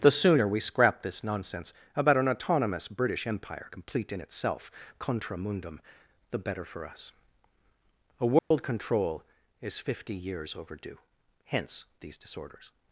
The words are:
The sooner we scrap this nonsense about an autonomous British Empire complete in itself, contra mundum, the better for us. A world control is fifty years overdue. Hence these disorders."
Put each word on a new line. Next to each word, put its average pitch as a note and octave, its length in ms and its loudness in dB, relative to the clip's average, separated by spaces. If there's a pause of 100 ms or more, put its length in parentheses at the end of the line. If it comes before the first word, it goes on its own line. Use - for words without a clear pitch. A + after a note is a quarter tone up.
The C#3+ 80 10
sooner C#3+ 380 6
we G#2 120 2
scrap - 440 4
this - 200 -6
nonsense G2+ 500 -4 (220)
about C#3+ 220 6
an C3 100 4
autonomous B2 600 0
British G#2 400 -2
Empire - 440 -6
complete G#2 400 -6
in F#2 100 -6
itself, - 480 -4 (300)
contra A2 400 -2
mundum, F2+ 420 -6 (480)
the B2 80 -4
better F#2 260 -6
for E2 220 -10
us. - 280 -14 (1040)
A B2 60 0
world D3 360 4
control G2+ 600 0 (360)
is G#2+ 200 -6
fifty - 340 -6
years F2+ 420 -6
overdue. D#2 440 -12 (460)
Hence - 400 -6 (140)
these D2+ 200 -14
disorders." - 520 -14 (200)